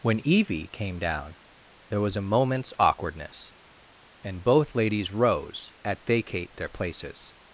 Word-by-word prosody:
When 110 -1 +2
Evie 165 - +3
came 100 -5 -7
down 80 -2 -3 0.5
there 105 - -1
was 105 -2 +1
a 100 - -1
moment's 130 +6 +1
awkwardness, - - +1 0.7
and 95 -3 -9
both 150 +7 +5
ladies 105 -5 +1
rose 120 +4 0
at - - -4
vacate 105 -6 -1
their - - -5
places. - - -5
105 Hz, 135 wpm, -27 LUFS, 90-125 Hz, 0.7 s, both